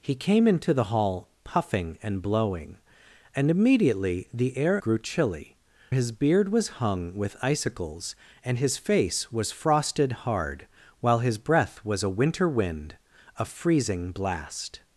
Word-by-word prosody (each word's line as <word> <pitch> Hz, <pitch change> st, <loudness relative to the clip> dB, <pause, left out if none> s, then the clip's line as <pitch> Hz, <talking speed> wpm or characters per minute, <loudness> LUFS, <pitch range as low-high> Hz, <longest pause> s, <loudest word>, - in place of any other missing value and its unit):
He 140 Hz, -, -3 dB
came 200 Hz, -, +4 dB
into 175 Hz, -5 st, +4 dB
the 125 Hz, -5 st, +1 dB
hall 100 Hz, -4 st, -1 dB
puffing 80 Hz, -3 st, -2 dB
and 100 Hz, -4 st, -5 dB
blowing, 100 Hz, -5 st, -2 dB, 0.6 s
and 140 Hz, +3 st, +3 dB
immediately 165 Hz, -, +3 dB
the 125 Hz, +2 st, -1 dB
air 170 Hz, +9 st, +3 dB
grew 110 Hz, -, 0 dB
chilly; 115 Hz, +1 st, -3 dB, 0.4 s
his 125 Hz, -2 st, +1 dB
beard 165 Hz, -, +3 dB
was 225 Hz, -1 st, +2 dB
hung 95 Hz, -7 st, -4 dB
with 100 Hz, 0 st, -5 dB
icicles 90 Hz, -, -3 dB, 0.3 s
and 125 Hz, -1 st, -1 dB
his 140 Hz, 0 st, +1 dB
face 205 Hz, -7 st, +1 dB
was 110 Hz, -2 st, -1 dB
frosted 150 Hz, -3 st, +2 dB
hard, 100 Hz, -, -4 dB, 0.3 s
while 120 Hz, -1 st, +4 dB
his 120 Hz, -3 st, 0 dB
breath 150 Hz, -, +1 dB
was 105 Hz, -2 st, -2 dB
a 100 Hz, -, 0 dB
winter 155 Hz, -, +2 dB
wind, 85 Hz, -, -3 dB, 0.4 s
a -, -, -2 dB
freezing 110 Hz, -, 0 dB
blast. 90 Hz, -6 st, -6 dB
115 Hz, 145 wpm, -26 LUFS, 95-150 Hz, 0.6 s, came